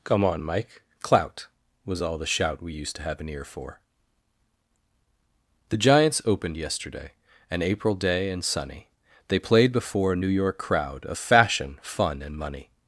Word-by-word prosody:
"Come 105 Hz, -4 st, +2 dB
on, 90 Hz, -5 st, +1 dB
Mike, 95 Hz, +9 st, -6 dB, 0.2 s
clout!" -, -, +1 dB, 0.4 s
was 90 Hz, -2 st, -5 dB
all 80 Hz, -2 st, -3 dB
the 80 Hz, -, -8 dB
shout -, -, 0 dB
We 85 Hz, -1 st, -10 dB
used 75 Hz, -1 st, -7 dB
to -, -, -11 dB
have -, -, -6 dB
an 75 Hz, -, -10 dB
ear 70 Hz, -2 st, -9 dB
for. -, -, -14 dB, 1.9 s
The 110 Hz, -, -1 dB
Giants 150 Hz, +6 st, +6 dB
opened 90 Hz, -6 st, -1 dB
yesterday, 75 Hz, -2 st, -7 dB, 0.4 s
an 85 Hz, -, -3 dB
April 105 Hz, +4 st, 0 dB
day 95 Hz, 0 st, 0 dB
and 90 Hz, -2 st, -6 dB
sunny; -, -, -4 dB, 0.4 s
They 95 Hz, -, +1 dB
played 115 Hz, +5 st, +5 dB
before 100 Hz, -6 st, 0 dB
a 90 Hz, -, -2 dB
New 95 Hz, +1 st, -1 dB
York 95 Hz, 0 st, 0 dB
crowd -, -, -3 dB
of -, -, -7 dB
fashion, 70 Hz, +1 st, +4 dB
fun 70 Hz, -2 st, -3 dB
and 75 Hz, +1 st, -11 dB
money. 70 Hz, -2 st, -10 dB
90 Hz, 170 wpm, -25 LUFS, 80-100 Hz, 1.9 s, Giants